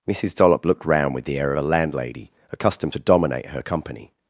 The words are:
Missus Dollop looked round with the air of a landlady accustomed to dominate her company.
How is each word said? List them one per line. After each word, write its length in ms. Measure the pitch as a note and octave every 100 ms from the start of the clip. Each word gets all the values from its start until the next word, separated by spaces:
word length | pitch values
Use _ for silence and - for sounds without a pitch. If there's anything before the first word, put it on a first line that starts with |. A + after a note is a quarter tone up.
| -
Missus 260 | G2 G2+
Dollop 320 | - F#2 E2+
looked 200 | E2 F#2
round 280 | D#2 D#2 C#2+
with 120 | B1+
the 120 | B1 C#2
air 160 | C#2
of 60 | C#2
a 60 |
landlady 680 | C#2+ E2 D#2+ C#2 B1 A#1+ - _ _
accustomed 400 | - G#2+ - D#2
to 80 | C#2+
dominate 460 | - F2+ D#2+ B1+ -
her 160 | C#2
company. 500 | - E2 - A#1 G1+ _